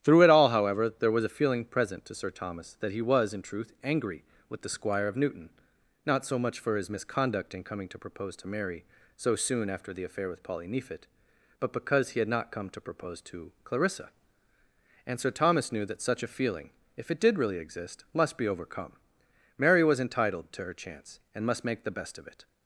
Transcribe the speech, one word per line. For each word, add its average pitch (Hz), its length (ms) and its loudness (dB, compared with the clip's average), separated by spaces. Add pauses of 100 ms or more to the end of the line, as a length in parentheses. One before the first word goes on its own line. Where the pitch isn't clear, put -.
Through 165 200 10
it 170 80 10
all, 156 180 10
however, 107 420 2
there 113 200 2
was 113 120 2
a 104 60 -2
feeling 127 340 0
present 101 420 -2
to - 100 -12
Sir 95 160 -6
Thomas 85 480 -10
that 101 140 -4
he 113 100 -4
was, 113 320 2
in 95 80 -8
truth, 107 280 -8 (120)
angry 127 400 -2 (260)
with - 140 -10
the 131 60 -6
Squire 101 380 0
of 101 80 -4
Newton, 127 360 -2 (560)
not 135 180 0
so 131 140 -2
much 120 200 -2
for 110 160 0
his 101 140 -4
misconduct 104 640 -2
in 92 100 -10
coming 101 260 -8
to - 100 -14
propose 95 380 -8
to - 100 -14
Mary 95 360 -6 (320)
so 117 200 2
soon 113 340 0
after 95 240 -6
the 90 100 -6
affair 95 240 -6
with 87 140 -8
Polly 85 260 -8
Neefit, 110 380 -6 (540)
but 127 120 -2
because 135 400 0
he - 80 0
had 110 100 2
not 117 220 -2
come 101 200 -6
to - 100 -14
propose - 400 -12
to 82 300 -14 (120)
Clarissa. 170 460 -2 (960)
And 123 140 -6
Sir 131 100 0
Thomas 156 420 2
knew 107 140 -2
that 104 160 -10
such - 220 -2
a - 40 -6
feeling, 92 440 -4 (260)
if - 140 -10
it 156 100 -2
did 220 160 6
really 104 200 0
exist, 85 540 -10
must 156 280 0
be 117 80 0
overcome. 87 460 -6 (680)
Mary 165 240 6
was 147 160 4
entitled 107 540 -2
to 95 120 -8
her 90 80 -10
chance, - 460 -16 (160)
and 107 100 -4
must 120 200 -2
make 117 180 -4
the 107 80 -4
best 90 260 -10
of - 80 -16
it. - 200 -20 (200)